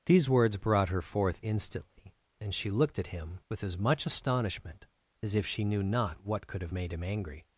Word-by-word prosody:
These 175 -5 +8
words 115 -5 +5
brought 100 -2 +3
her 95 0 -1
forth 95 0 -1
instantly 110 -3 -4 0.2
and 100 -3 -3
she 105 - 0
looked 150 +9 +2
at 95 - -3
him 85 +1 -9
with 110 -1 -6
as 95 -3 -3
much 130 - +2
astonishment 125 - 0 0.3
as 105 -1 -2
if 105 - +2
she 110 - +1
knew 105 -1 0
not 100 -4 -1
what 105 -1 -3
could 100 - -6
have 85 - -8
made 90 -1 -5
him 85 0 -6
angry. 90 -5 -5
100 Hz, 205 wpm, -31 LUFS, 90-110 Hz, 0.3 s, These